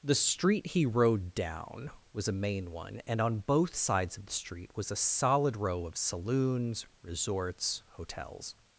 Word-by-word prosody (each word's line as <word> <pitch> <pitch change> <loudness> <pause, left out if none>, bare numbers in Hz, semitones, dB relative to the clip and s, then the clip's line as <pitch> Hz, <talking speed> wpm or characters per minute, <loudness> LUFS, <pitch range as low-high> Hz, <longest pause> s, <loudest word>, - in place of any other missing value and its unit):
The 145 0 +3
street 185 - +4
he 175 -4 +2
rode 115 -6 +3
down 80 -7 -7 0.2
was - - -4
a - - +1
main 95 -2 -3
one, 85 -1 -11
and 115 -1 -1
on 110 -2 0
both 160 +5 +3
sides 95 -2 +1
of 105 - -15
the - - -15
street 90 0 -6
was 105 - -5
a 100 - -5
solid 135 +1 +3
row 90 -4 -2
of 80 - -9
saloons, 120 +3 0 0.2
resorts, 90 +1 -2
hotels. - - -11
105 Hz, 165 wpm, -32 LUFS, 90-130 Hz, 0.2 s, street